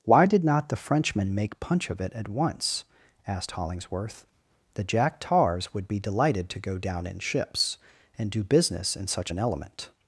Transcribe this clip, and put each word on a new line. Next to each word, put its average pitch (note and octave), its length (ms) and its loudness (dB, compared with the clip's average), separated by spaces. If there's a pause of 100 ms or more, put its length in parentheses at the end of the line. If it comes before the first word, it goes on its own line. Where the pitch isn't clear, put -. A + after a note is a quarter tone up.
"Why B2 220 10
did G3 180 4
not D3+ 260 2
the C3 60 0
Frenchman G#2 600 0
make G#2 240 -2
punch - 320 -2
of G2+ 100 -6
it F#2+ 120 -4
at A2 140 -8
once?" A#2 580 -4 (420)
asked F#2+ 240 -6
Hollingsworth. F2+ 760 -6 (480)
"The G#2+ 100 -4
jack A#2+ 360 0
tars F#2+ 560 2
would G2+ 120 -6
be G#2 120 -2
delighted G2+ 500 0
to - 100 -10
go F#2+ 200 -6
down F2+ 260 -6
in F#2 140 -8
ships - 580 -4 (400)
and G#2+ 140 -4
do G#2+ 120 -2
business G2 540 2
in G2 80 -6
such - 260 -4
an F2 100 -4
element." G2+ 500 -4 (200)